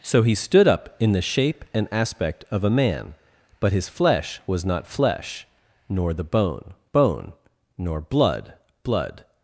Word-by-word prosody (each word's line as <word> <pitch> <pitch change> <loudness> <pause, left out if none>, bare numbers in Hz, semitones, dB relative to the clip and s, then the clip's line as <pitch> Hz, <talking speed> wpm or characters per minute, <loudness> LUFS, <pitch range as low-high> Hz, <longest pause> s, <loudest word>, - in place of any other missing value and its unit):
So 120 -6 +4
he 115 -1 +4
stood 185 - +6
up - - +2
in 110 -2 +3
the 95 -3 +2
shape 135 - 0
and 110 -2 -1
aspect 110 +1 -3
of 105 -1 -2
a 105 - +3
man, 120 - 0 0.5
but 100 - +2
his 95 -3 -1
flesh - - +1
was 90 -2 -2
not 90 -3 -2
flesh, - - -2 0.4
nor 90 -4 -2
the 90 - -6
bone, 95 +2 -2 0.2
bone, - - +2 0.4
nor 85 -4 -5
blood, 75 - 0 0.3
blood. - - -3
100 Hz, 160 wpm, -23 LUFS, 90-115 Hz, 0.5 s, stood